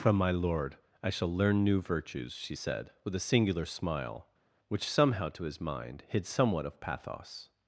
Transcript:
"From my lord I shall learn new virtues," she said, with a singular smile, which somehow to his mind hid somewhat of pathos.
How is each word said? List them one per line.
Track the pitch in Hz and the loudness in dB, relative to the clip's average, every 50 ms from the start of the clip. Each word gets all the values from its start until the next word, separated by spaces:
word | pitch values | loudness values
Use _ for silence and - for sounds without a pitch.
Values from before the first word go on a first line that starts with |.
"From | - 117 104 | 6 6 6
my | 98 92 92 | 6 4 2
lord | 90 87 85 87 85 78 71 69 - - _ _ _ _ - | 2 2 2 0 0 0 -2 -4 -8 -14 _ _ _ _ -4
I | 95 | -4
shall | - - 95 85 | -2 -2 -2 -2
learn | 87 90 101 104 101 101 101 | 2 4 4 4 6 4 4
new | 101 101 95 | 4 4 2
virtues," | 90 - 87 78 76 - - 73 62 62 - | 2 0 -2 -2 -2 -6 -8 -8 -8 -8 -10
she | - - - 76 | -12 -10 -10 -10
said, | - - - 65 53 - - _ _ _ | -6 -4 -4 -4 -4 -6 -12 _ _ _
with | 104 92 | -6 -4
a | 92 - | -4 0
singular | - 135 120 113 98 90 85 80 | 4 4 4 4 4 2 0 -2
smile, | - - - - 87 78 71 64 57 55 - - _ _ _ _ _ _ _ _ _ | -6 -6 -6 -4 -2 -2 -2 -4 -6 -8 -12 -14 _ _ _ _ _ _ _ _ _
which | 104 104 - - | -4 -4 -4 0
somehow | - - 147 139 117 98 87 | 4 4 4 4 4 0 -2
to | 78 - - 87 | -4 -4 -6 -6
his | 78 73 - | -6 -6 -4
mind | 82 78 71 62 58 60 67 - - | -4 -4 -4 -4 -8 -10 -12 -14 -10
hid | - - 107 85 | -4 -4 -4 -4
somewhat | - - - 131 117 95 78 71 | -2 0 2 2 4 2 0 -2
of | 73 - _ | -4 -8 _
pathos. | - - 67 - - - - - - - - - - _ _ _ _ | -8 -8 -8 -6 -8 -12 -12 -12 -14 -18 -18 -18 -20 _ _ _ _